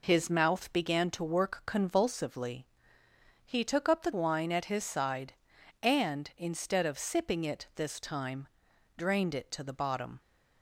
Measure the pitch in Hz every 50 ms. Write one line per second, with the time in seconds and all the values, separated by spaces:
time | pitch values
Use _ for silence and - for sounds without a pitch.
0 | - - 175 165 160 - 170 165 160 160 180 180 - - - 175 165 170 165 165
1 | 175 175 - - 170 156 165 180 190 190 - - - - - 208 196 180 - 190
2 | 214 247 - - 160 127 - 127 123 123 120 127 127 _ _ _ _ _ - _
3 | _ _ _ _ _ - _ _ _ - - 240 226 - 277 285 285 - 320 320
4 | - 349 247 185 165 160 160 156 160 170 170 175 175 - 208 208 208 - - 151
5 | 135 135 131 131 135 127 - _ _ _ _ - - - _ _ - 233 277 294
6 | 226 160 143 143 147 - - - 175 170 170 - - - 196 185 175 156 143 -
7 | - - - 339 330 - 185 165 165 151 131 - - - _ - 156 143 - -
8 | - - 160 143 131 127 131 135 139 - _ _ _ _ _ _ _ _ _ -
9 | 165 185 196 202 190 170 147 131 - _ - - 139 139 131 - 143 139 131 123
10 | 120 120 - 127 _ _ _ _ _ _ _ _